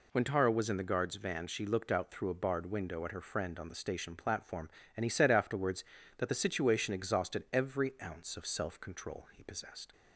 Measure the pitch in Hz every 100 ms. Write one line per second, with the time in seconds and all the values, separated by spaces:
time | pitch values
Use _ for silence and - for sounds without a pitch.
0 | _ 127 123 147 123 113 110 95 95 92
1 | 90 98 98 82 85 - 104 113 - 92
2 | 92 - 95 87 95 85 87 104 92 85
3 | 82 90 - 110 90 82 85 - - 90
4 | - 85 - 110 - 87 80 - - -
5 | 117 - 143 113 - 101 95 92 - -
6 | - - 123 - 196 - 131 110 - 95
7 | 95 104 90 - - 127 135 135 135 -
8 | 90 82 - - - - 80 - - 87
9 | - - - - - - - - - -
10 | _